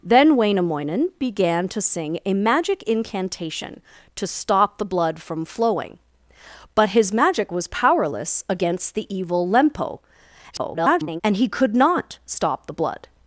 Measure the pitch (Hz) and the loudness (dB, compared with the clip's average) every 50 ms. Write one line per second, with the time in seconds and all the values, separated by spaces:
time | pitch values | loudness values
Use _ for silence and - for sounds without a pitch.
0 | - 180 226 254 294 320 302 247 220 208 208 190 180 170 156 143 147 151 165 226 | 2 6 6 8 8 8 6 6 4 4 4 2 2 0 0 -2 -2 -2 -2 -2
1 | 320 370 _ _ 269 254 202 202 190 170 170 170 180 185 - 220 190 - - 175 | -2 -2 _ _ -6 -4 0 0 0 2 2 0 -2 -2 -4 -4 -6 -4 -6 -6
2 | 156 151 165 - _ 196 190 196 202 220 254 320 349 - 392 - - - 226 220 | -6 -4 -6 -4 _ -2 -2 0 0 2 0 0 0 -2 -4 -4 -2 -2 -2 -2
3 | 220 - - 190 185 185 - - 170 160 - - - - - - _ _ - - | -2 -4 -6 -6 -6 -6 -6 -8 -10 -10 -8 -10 -12 -12 -16 -18 _ _ -20 -20
4 | _ _ _ - 202 180 - - - - 202 190 208 202 _ - 220 185 185 180 | _ _ _ -8 -8 -6 -6 -8 -2 0 2 2 2 0 _ -8 -6 -4 -2 0
5 | 165 160 156 160 - - 165 160 160 - - - 226 233 202 151 107 - - _ | 0 -2 -2 -6 -10 -8 -6 -6 -6 -8 -4 -2 0 0 0 -2 -4 -8 -14 _
6 | _ _ _ _ _ _ _ _ - - - - - _ _ 214 214 202 190 233 | _ _ _ _ _ _ _ _ -20 -20 -20 -20 -20 _ _ 2 2 4 4 2
7 | 214 185 208 226 277 359 359 - 202 - 170 175 170 - - - - 254 269 330 | 2 2 2 2 2 2 2 0 -4 -2 -4 -6 -6 -6 -6 0 2 2 2 2
8 | 196 147 131 104 143 - - - - - 190 170 190 170 175 185 - - _ 214 | 0 -2 -4 -6 -6 -6 -8 -8 -4 -4 -2 -2 0 -2 -2 -2 -6 -6 _ -8
9 | - _ 196 190 185 165 180 175 175 180 202 247 285 302 - - 143 - - - | -8 _ -6 -6 -4 -2 0 0 0 4 4 4 4 4 0 -2 -6 -6 -8 -12
10 | _ _ _ _ _ _ _ - - - - - - - - 165 165 214 330 349 | _ _ _ _ _ _ _ -20 -20 -18 -8 -8 -8 -6 -2 0 2 2 2 0
11 | 285 160 160 165 - 214 202 190 262 214 - - 262 226 208 247 262 320 359 330 | -2 -4 -6 -2 -2 0 2 2 0 -2 2 0 0 2 4 2 2 4 2 0
12 | - _ - _ _ - - - 202 156 135 - _ - 156 - 160 127 - - | -4 _ -16 _ _ -14 -6 -2 -2 -2 -2 -4 _ -14 -4 -4 -4 -4 -4 -8
13 | - _ _ _ _ | -16 _ _ _ _